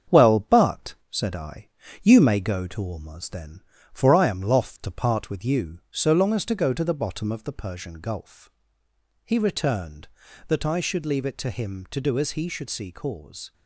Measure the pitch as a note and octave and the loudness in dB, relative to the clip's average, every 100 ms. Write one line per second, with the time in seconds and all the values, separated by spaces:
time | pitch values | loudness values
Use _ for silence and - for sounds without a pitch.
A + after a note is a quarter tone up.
0 | _ E3+ A#2 A2 - A#3+ C#3 - - - | _ 8 8 6 4 4 4 0 -16 -20
1 | _ - G#2 F2 D#2 - - _ - - | _ -6 -6 -6 -10 -14 -20 _ -20 -2
2 | G3+ B3 C3+ G#2 F#2+ F#2+ F#2 - F#2 E2 | 6 8 8 2 -2 -4 -6 -8 -8 -10
3 | D#2 E2 - F2+ D2+ E2 _ _ _ - | -12 -14 -14 -14 -14 -18 _ _ _ 2
4 | C3 E3+ D#3 F#2 F#2+ B2+ - - - - | 6 6 4 0 2 2 0 -10 -12 -4
5 | A#2+ A2 - G2 A2 C3+ E2 E2+ _ - | -2 -2 -4 -8 -2 -2 -2 -12 _ -2
6 | D#3 D#3+ G3 A3 - G#3+ C#3+ B2+ E3 D3 | 2 4 2 0 -2 -2 0 0 -2 -2
7 | G#2+ - G#2+ A2 - - G2+ F2+ F2 E2 | -4 -4 -4 -4 -8 -10 -10 -10 -12 -10
8 | F#2+ G#2 - - - _ _ _ _ _ | -8 -8 -10 -20 -20 _ _ _ _ _
9 | _ _ _ A#3 G#3 - C#3+ G#2+ E2 D2+ | _ _ _ 0 0 0 -2 -2 -6 -14
10 | - _ - - - D#3 D#3 F3 - F3+ | -20 _ -20 -20 -4 -2 -2 -4 -4 -6
11 | D3+ C#3 C3 - C3 G#2+ G#2+ F#2+ F#2 C#3 | -2 -4 -4 -6 -8 -6 -8 -8 -8 -4
12 | C#3 B2 D3 - E3+ - C3+ - F#2+ - | -2 -2 -4 -6 -8 -8 -10 -10 -10 -8
13 | C#3+ F2 D2 - - _ | -10 -10 -16 -18 -18 _